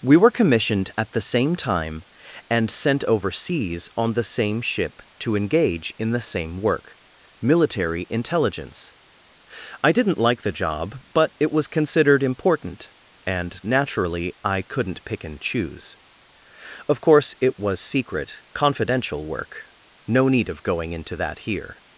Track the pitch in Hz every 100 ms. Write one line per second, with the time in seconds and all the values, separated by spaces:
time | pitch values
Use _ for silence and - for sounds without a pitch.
0 | 123 156 226 - 196 113 - 104 95 -
1 | 110 113 - 120 139 175 131 90 80 78
2 | - - - - - 117 110 - 151 139
3 | - 110 92 - - 175 95 85 - -
4 | 113 113 110 - 107 110 - - 80 -
5 | - _ 117 104 101 160 139 85 80 -
6 | 113 120 110 95 80 90 104 87 - -
7 | _ _ - _ 113 170 156 104 85 85
8 | 92 110 120 170 120 - 64 - - -
9 | _ - _ _ _ - - - 143 190
10 | 214 - 117 120 104 85 85 76 87 127
11 | - 160 160 _ 151 156 143 160 151 165
12 | 147 139 131 127 190 156 90 87 - _
13 | _ _ - 92 87 92 101 131 143 -
14 | 87 87 87 - 104 95 - - 92 87
15 | - 110 80 76 - 123 82 - - -
16 | _ _ _ _ - - - - - 143
17 | - 151 - - 127 - 101 92 - 139
18 | - 80 69 - - - 143 139 110 127
19 | - 73 76 65 - - - _ _ _
20 | - 120 131 127 95 78 - 85 82 85
21 | 80 85 80 - - 92 - - -